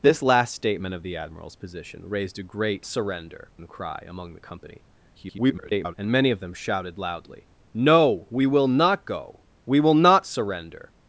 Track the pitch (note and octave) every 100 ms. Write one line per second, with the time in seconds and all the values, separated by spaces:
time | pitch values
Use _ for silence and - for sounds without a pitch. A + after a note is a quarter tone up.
0 | C#3 D#3+ C3 B2 A#2+ - A2+ F#2+ F#2 F#2
1 | F2+ E2+ D#2 E2 D#2+ - F#2 E2+ E2+ D#2+
2 | E2+ G2+ F#2+ - F#2 G#2 G#2+ G2 - B2+
3 | G2+ F2+ E2 D#2 - - E2 - E2+ D#2
4 | - F2+ F2 D#2+ - F2 - - _ _
5 | _ _ F#2 - B2+ - - G2+ E2+ F2
6 | G#2 B2+ C3 G2+ F2+ F2 - G2 F#2 E2+
7 | F2+ E2+ - - _ _ _ A2 C3+ E3
8 | D3 F#2+ - A#2+ C3+ C#3+ C3+ C3 F3 G3
9 | - F2+ - - _ _ - C#3+ D3+ D#3
10 | F3 F#3+ - - G#2 F2+ E2 - - _